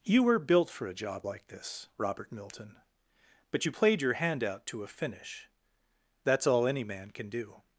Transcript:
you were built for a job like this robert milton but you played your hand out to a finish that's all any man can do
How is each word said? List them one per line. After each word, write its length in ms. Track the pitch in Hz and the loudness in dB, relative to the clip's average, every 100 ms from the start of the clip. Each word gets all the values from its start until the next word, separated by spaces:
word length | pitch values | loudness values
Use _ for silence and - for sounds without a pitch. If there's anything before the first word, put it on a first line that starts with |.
you 200 | - 233 | 4 4
were 160 | 240 233 | 6 4
built 300 | 147 175 165 | 6 6 6
for 180 | - 104 | -4 -8
a 80 | |
job 320 | 92 104 98 | -6 -6 -6
like 220 | 98 101 _ | -6 -8 _
this 420 | 98 - - - - | -14 -12 -14 -16 -4
robert 340 | 101 98 107 | -4 -4 -10
milton 460 | 110 98 - 107 - _ _ _ _ _ _ _ | -12 -12 -14 -16 -20 _ _ _ _ _ _ _
but 160 | 135 | -4
you 60 | 160 | -4
played 320 | - 214 214 | 4 4 4
your 140 | 135 | 0
hand 280 | 120 170 151 | 0 -2 0
out 240 | 107 98 - | -2 -4 -10
to 160 | 117 | -10
a 40 | 101 | -10
finish 640 | - 147 95 - - - _ _ _ _ _ _ _ | -6 -8 -8 -14 -16 -18 _ _ _ _ _ _ _
that's 220 | - 131 147 | 2 4 6
all 200 | 123 123 | 4 4
any 160 | 139 | 0
man 280 | 107 95 101 | -6 -10 -12
can 180 | - 107 | -12 -8
do 320 | 117 104 - _ | -8 -10 -16 _